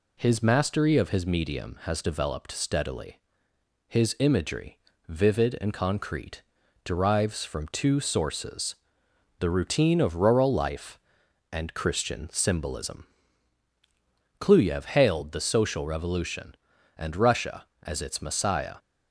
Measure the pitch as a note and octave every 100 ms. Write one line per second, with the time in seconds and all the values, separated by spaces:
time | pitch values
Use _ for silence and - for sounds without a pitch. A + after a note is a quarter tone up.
0 | _ _ A#2+ A2+ A2 B2+ D3+ D#3 D3+ D3
1 | F#2 G2 F2 F2 D2+ C2+ G#1+ - - E2
2 | F#2+ D2+ D2 C2 - - - E2 C2+ B1
3 | G#1 - _ _ _ _ _ _ _ A#2
4 | A#2 - C#3+ A#2+ - A#1 - _ _ _
5 | - D#2+ G#2 G#2 A#2 - G2+ - F#2 G2+
6 | - D2 - - _ _ _ _ - F2
7 | F#2+ G#2+ G#2+ - - D#2+ D2+ - C#3+ C#3+
8 | - G#2+ D2+ - - - - - _ _
9 | _ _ _ _ F2 F2+ E2+ - D#3 E3+
10 | A2+ E2+ G2+ B2 C3+ G#2 C#2+ C#2+ - -
11 | _ _ _ _ _ E2 D#2+ - F2 -
12 | - - E2+ - - E2+ C#2 B1 - G1+
13 | - _ _ _ _ _ _ _ _ _
14 | _ _ _ _ - G3 F#2 C#2+ - D3
15 | B2+ D#2+ D#2 - - A#2 G#2+ D#2+ D2+ D#2+
16 | F2 F2+ E2+ - - - _ _ _ -
17 | D#2+ E2 A#2+ A#2+ - - - _ - D#2
18 | C#2+ - D2 - G#2 E2+ G1+ G1+ _ _
19 | _